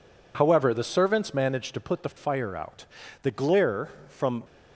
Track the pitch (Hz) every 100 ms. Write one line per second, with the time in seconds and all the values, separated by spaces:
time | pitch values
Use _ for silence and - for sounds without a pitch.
0 | - - - - 147 165 131 113 117 -
1 | 190 214 202 139 131 131 - 120 - 175
2 | 135 - 151 135 110 87 - - - -
3 | - - 139 113 139 196 156 101 151 -
4 | - - 135 120 - - _